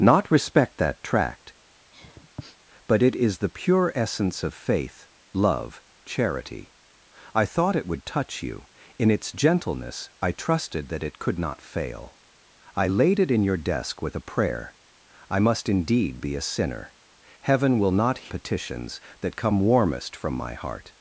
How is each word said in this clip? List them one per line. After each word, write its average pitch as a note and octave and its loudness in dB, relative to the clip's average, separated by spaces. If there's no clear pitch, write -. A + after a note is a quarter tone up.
"Not C#3 6
respect - 2
that C#2+ -2
tract? D#2+ -2
But G#2+ 4
it B2 6
is A2 2
the - -2
pure F3+ 2
essence G#2+ -2
of D#2+ -4
faith, - -4
love, D#2 0
charity! C2 -4
I A2 2
thought F#3 0
it C3+ -2
would E2 -6
touch - -6
you: A1 -8
in A2 4
its G#2+ 0
gentleness, F2+ -2
I F#2 0
trusted E2 -4
that D#2 -4
it D2+ -6
could F2+ -2
not E2 -4
fail. A#1 -8
I G2 2
laid C3+ 4
it E3 2
in A2 4
your F#2+ 2
desk D#2 -4
with D2+ -4
a D#2+ -8
prayer: B1+ -2
I G2 0
must A2+ 2
indeed F2+ 0
be C#2 -4
a C#2 -6
sinner: B1 -4
Heaven C3 2
will F#2+ 4
not A#2+ 0
petitions - -8
that F2+ -6
come G#2 2
warmest G2 2
from D2 -6
my A#1+ -6
heart. A1+ -10